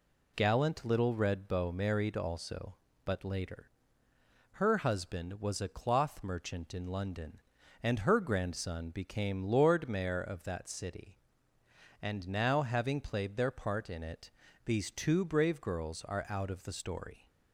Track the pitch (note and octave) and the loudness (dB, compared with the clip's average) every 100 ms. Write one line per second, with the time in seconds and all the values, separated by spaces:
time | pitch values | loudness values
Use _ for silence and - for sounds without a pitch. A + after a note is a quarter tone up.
0 | _ _ _ - G#2 A#2 D3+ D#3 A#2 A2+ | _ _ _ 2 4 6 4 0 2 4
1 | A#2+ A2+ G2+ G2 G2 F#2 F2 F2+ G#2 G#2+ | 4 4 2 2 0 0 0 0 2 2
2 | G#2+ G#2+ F2+ E2+ - - - - _ _ | 0 0 -2 -4 -6 -8 -8 -14 _ _
3 | - F#2+ F#2+ F#2+ F2+ - - _ _ _ | -4 -4 -2 -4 -4 -8 -16 _ _ _
4 | _ _ _ _ _ - G3+ A3 C3+ G2+ | _ _ _ _ _ 0 2 4 2 0
5 | F2 F2+ F2 G2+ G#2 G2+ F#2+ - - B2 | -2 -6 -6 -4 -2 -2 -4 -4 2 2
6 | D3 - G2 F2 - F2 E2 F#2 F2+ F#2+ | 2 -4 -6 -6 -4 -8 -6 -6 -4 -2
7 | G2 E2+ D#2 - _ _ - - A#2 A#2+ | -4 -6 -10 -14 _ _ -20 -4 0 2
8 | G2 A3+ E3+ G2 F2+ - - E2 E2 G2 | 4 4 4 2 2 -2 -4 -4 -4 -6
9 | F#2 - G2+ F#2+ F#2+ A#2+ D3+ E3+ C#3 G2+ | -6 -2 -2 -2 2 6 6 6 0 -2
10 | F#2 F2+ F2 F#2+ - F2+ - - F#2 - | 0 -2 -4 -8 -6 -8 -8 -8 -8 -8
11 | - _ _ _ _ _ _ - - - | -18 _ _ _ _ _ _ -20 -20 -8
12 | G#2 G#2 F2+ G2+ A#2+ C#3+ C3 A#2+ A#2+ C#3 | -6 -4 -2 0 2 2 2 0 0 -4
13 | - G#2+ G2 G#2 B2+ - A2 G2+ - E2 | -2 -2 -2 0 -2 -2 -2 -2 -4 -8
14 | D#2+ - - _ - _ - A2 F#2+ - | -6 -8 -14 _ -20 _ 0 0 0 -2
15 | - E3+ F3 D#3 D#3+ D#3 - E2+ D#2+ E2 | 2 2 4 2 2 0 -2 -2 -4 -6
16 | - G2+ - G2+ F#2+ F2+ - - - F2 | -4 -4 -2 -4 -2 -4 -8 -8 -6 -6
17 | - - _ _ _ | -8 -14 _ _ _